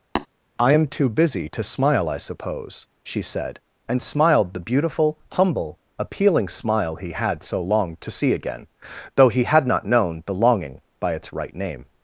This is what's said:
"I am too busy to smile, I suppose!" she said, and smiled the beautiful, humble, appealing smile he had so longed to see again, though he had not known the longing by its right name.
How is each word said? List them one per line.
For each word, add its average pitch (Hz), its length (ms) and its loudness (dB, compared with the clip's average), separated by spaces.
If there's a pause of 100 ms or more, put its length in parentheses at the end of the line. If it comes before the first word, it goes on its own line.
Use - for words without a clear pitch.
(580)
"I 127 140 4
am 151 160 4
too 139 220 0
busy 110 400 0
to - 160 -6
smile, 131 420 0
I 76 80 -2
suppose!" - 720 -8 (160)
she - 180 -4
said, 69 380 -6 (300)
and 123 120 0
smiled 143 520 2
the 90 100 -6
beautiful, 151 560 0 (140)
humble, 107 460 0 (200)
appealing 147 480 2
smile 104 480 -2
he 87 160 -8
had 92 320 -2
so 98 180 -4
longed 90 380 0
to - 120 -8
see 135 200 0
again, 65 380 -4 (480)
though 131 120 8
he 123 140 2
had 143 240 4
not 98 180 2
known 92 400 0
the 95 100 -4
longing 95 440 2 (220)
by 87 120 0
its - 200 -8
right 78 200 -6
name. 80 340 -8 (160)